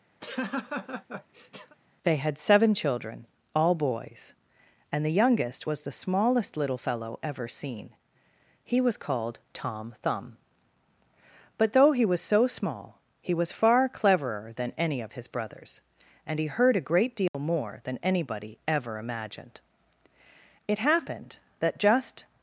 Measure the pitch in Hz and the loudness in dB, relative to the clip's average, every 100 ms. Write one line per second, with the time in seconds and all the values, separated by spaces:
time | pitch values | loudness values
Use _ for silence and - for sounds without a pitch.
0 | _ _ - - 208 262 - 285 - 269 | _ _ -8 -6 -4 -4 -4 -8 -8 -12
1 | _ 214 _ - - - - - _ _ | _ -14 _ -20 -18 -16 -16 -20 _ _
2 | 170 151 151 147 - 208 220 202 151 123 | 0 0 -2 -2 4 6 6 2 0 -2
3 | 110 120 113 _ _ 156 165 170 143 113 | -6 -14 -18 _ _ 2 2 2 0 -2
4 | 117 - - _ _ _ _ _ _ 151 | -8 -14 -16 _ _ _ _ _ _ -2
5 | 151 165 247 226 120 - - 151 - - | 0 2 4 4 0 -4 -4 -4 -4 -4
6 | - 185 226 254 196 151 139 127 - 120 | 0 2 2 2 -2 -2 -2 -2 -2 -4
7 | 113 117 156 131 117 - 143 110 104 _ | -4 -6 -6 -6 -6 -6 -6 -8 -12 _
8 | _ _ _ _ _ _ - 247 247 - | _ _ _ _ _ _ -2 2 2 -2
9 | - 127 113 117 _ - 131 110 110 113 | -2 -2 -2 -8 _ -8 -6 -6 -10 -4
10 | 156 110 101 110 _ _ _ _ _ _ | -2 -2 -6 -20 _ _ _ _ _ _
11 | _ _ - - - - 220 262 294 262 | _ _ -20 -20 -20 -2 2 6 6 6
12 | 214 175 - 214 247 - 175 107 110 _ | 2 2 2 4 2 0 -4 -6 -14 _
13 | _ _ - 170 170 - 220 240 262 - | _ _ -4 0 -2 2 4 4 2 2
14 | 202 180 135 104 110 113 123 - 165 135 | 4 4 2 -6 -8 -6 -6 -2 -2 -2
15 | 110 131 - 123 110 - - - _ _ | -6 -10 -8 -6 -6 -10 -14 -16 _ _
16 | _ _ - 151 156 139 247 208 135 170 | _ _ -6 -4 -4 2 4 4 2 2
17 | 247 - 185 139 147 165 110 120 - 127 | 2 0 -2 -2 -2 -2 -2 -8 -8 -4
18 | 185 185 147 107 110 107 - 151 123 110 | 0 0 0 -6 -8 -8 -2 -2 -2 -8
19 | 113 117 110 - 117 - _ _ _ _ | -6 -6 -8 -10 -16 -20 _ _ _ _
20 | _ _ - - _ _ - 208 240 330 | _ _ -20 -20 _ _ -4 0 2 2
21 | 254 117 123 - _ _ 170 - 208 247 | 0 -10 -12 -20 _ _ -2 4 4 4
22 | 247 - - _ | 0 -6 -10 _